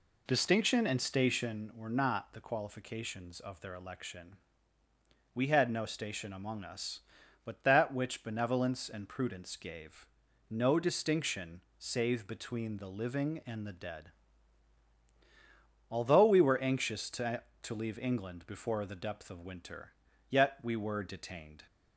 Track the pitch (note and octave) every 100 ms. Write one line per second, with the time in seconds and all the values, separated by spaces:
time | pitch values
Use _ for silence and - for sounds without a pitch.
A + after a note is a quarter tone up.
0 | _ _ - B2+ - G3 G3+ B3 C3+ B2+
1 | - C#3 B2+ - A#2+ G#2+ G#2+ A2 A2+ A#2+
2 | C3+ G#2 - A2+ - A2+ G#2 - - A2+
3 | A2+ F#2+ F2+ F2 - F#2 G2 F2+ F#2 F2+
4 | - F2+ F2 G2+ _ _ _ _ _ _
5 | _ _ _ A#2+ C#3 D3+ A#2+ A2+ G#2+ -
6 | G#2 G#2 G#2 F#2+ G2+ A2 F2 F2 - -
7 | _ - - _ - A2 C3+ C#3 - B2+
8 | B2+ - A#2 A2 A#2 B2+ B2+ C3 - A2
9 | G2 - B2 F#2 F2+ - F2+ E2 D#2 -
10 | - _ _ _ _ A2 B2 E3 F3 -
11 | - D#3 C#3 G2 E2+ E2+ _ _ - B2+
12 | A#2+ B2 G2+ A2+ - A#2+ A2+ G2+ G2 G2
13 | A#2+ C#3 C#3+ D#3+ - A2 G#2 F2+ F2+ D#2+
14 | D2+ _ _ _ _ _ _ _ _ _
15 | _ _ _ - - - _ _ _ A#2
16 | A#2 D#3 A3 F#3+ C#3 C3 C3 C3 - G#2+
17 | - - A#2+ A#2 - _ - A2 A2+ G#2
18 | B2+ A#2+ F#2+ F2 - G2+ - A2 G2 F#2+
19 | G#2+ G#2 - F2 F2+ F2+ - D#2+ - _
20 | _ _ _ C3+ C#3 - A#2 A2+ G#2 G#2
21 | F#2 F#2+ - F2 D#2 D2+ - _ _